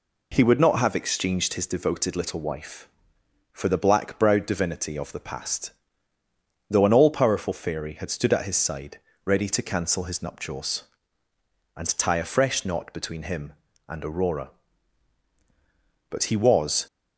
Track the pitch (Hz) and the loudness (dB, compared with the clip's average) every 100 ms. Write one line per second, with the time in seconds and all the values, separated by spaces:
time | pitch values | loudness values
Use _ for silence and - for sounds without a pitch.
0 | _ _ _ - 117 120 156 113 120 92 | _ _ _ 4 6 6 4 4 0 0
1 | - - 95 92 - - - 90 85 85 | -4 -4 -2 -2 -2 -4 -4 -2 -2 -2
2 | 92 87 82 85 76 73 - - - _ | -2 -4 -4 -6 -6 -8 -12 -18 -20 _
3 | _ _ _ _ _ - 92 90 98 104 | _ _ _ _ _ -4 -2 2 4 4
4 | - - 107 104 101 95 90 78 - 73 | 2 2 4 4 2 -2 -2 -2 -6 -6
5 | 71 - - 65 - - - _ _ _ | -8 -10 -10 -10 -6 -8 -8 _ _ _
6 | _ _ _ _ _ _ _ 101 101 117 | _ _ _ _ _ _ _ 4 6 8
7 | 151 151 123 101 - 90 - 80 78 78 | 6 4 2 2 -2 -6 -6 -6 -6 -8
8 | 87 - 117 113 98 - - 71 71 - | -10 -2 2 2 0 -2 -2 -4 -10 -18
9 | _ _ - 95 101 - - 95 85 - | _ _ -2 0 0 -4 -2 -4 -2 -4
10 | 92 90 82 - - 69 - - - _ | -4 -8 -8 -10 -10 -8 -6 -8 -10 _
11 | _ _ _ _ _ _ _ - 85 - | _ _ _ _ _ _ _ -8 -6 -2
12 | - 85 82 - 135 - 98 85 - 80 | 0 0 0 0 2 0 -2 -4 -6 -10
13 | - 82 78 85 73 - _ _ - 80 | -8 -8 -6 -6 -8 -16 _ _ -12 -10
14 | 76 80 90 76 67 _ _ _ _ _ | -6 -2 0 -2 -8 _ _ _ _ _
15 | _ _ _ _ _ _ _ _ _ _ | _ _ _ _ _ _ _ _ _ _
16 | _ - - 107 120 98 76 - - _ | _ -6 -2 4 6 4 2 -4 -6 _
17 | _ | _